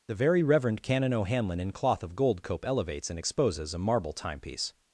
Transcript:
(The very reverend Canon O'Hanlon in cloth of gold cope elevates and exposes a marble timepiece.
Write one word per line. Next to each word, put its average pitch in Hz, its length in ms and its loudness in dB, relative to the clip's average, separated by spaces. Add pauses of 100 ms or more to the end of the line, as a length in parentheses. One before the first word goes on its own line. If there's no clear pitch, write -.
(The 113 80 -6
very 160 260 4
reverend 135 400 4
Canon 131 320 2
O'Hanlon 104 460 0
in 92 120 -2
cloth - 300 0
of 85 140 -10
gold 117 260 2
cope - 240 -4
elevates 87 460 -4
and 85 80 -6
exposes 80 560 0
a 85 40 -4
marble 95 360 0
timepiece. - 580 -8 (220)